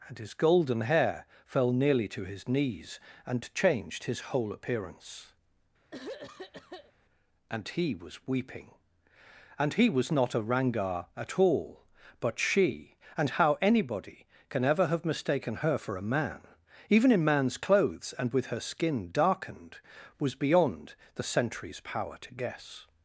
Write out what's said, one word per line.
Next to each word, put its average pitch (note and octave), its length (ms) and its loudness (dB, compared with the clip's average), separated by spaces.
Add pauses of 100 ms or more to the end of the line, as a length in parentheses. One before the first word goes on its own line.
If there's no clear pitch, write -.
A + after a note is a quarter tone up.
And A#2 100 -14
his G#2+ 160 -12
golden D#3 480 4
hair A2+ 440 0 (200)
fell B2 260 2
nearly B2+ 380 2
to G2+ 160 -8
his F#2+ 220 -10
knees B2 520 -2 (260)
and B2+ 280 -6
changed A2+ 520 0
his B2 160 -4
whole A2+ 300 -4
appearance. - 840 -8 (2250)
And A2 180 -8
he E3 260 -4
was E2 340 -14
weeping. C3 460 -6 (840)
And D3 160 0
he A#3 160 6
was C3 220 0
not C3+ 220 2
a A#2+ 80 0
Rangar A2 760 0
at - 220 -6
all, C#3+ 480 2 (340)
but - 200 -2
she, A#2+ 560 0 (200)
and D3+ 160 0
how D3+ 300 2
anybody F3+ 640 0 (240)
can B2 140 0
ever D#3 240 2
have E3 180 -2
mistaken C#3 500 -2
her C#3+ 220 0
for G#2 180 -6
a F#2 60 -8
man, A2 400 -2 (480)
even A3+ 220 8
in F3+ 120 6
man's C#3 340 2
clothes D#3+ 600 2
and B2+ 160 -2
with C3 140 2
her A2+ 120 -4
skin B2 500 -4
darkened, D3 720 -2 (380)
was C#3 180 -2
beyond C#3+ 600 2 (180)
the B2+ 100 -6
sentry's - 560 -2
power F2+ 400 -8
to - 160 -18
guess. - 520 -10 (180)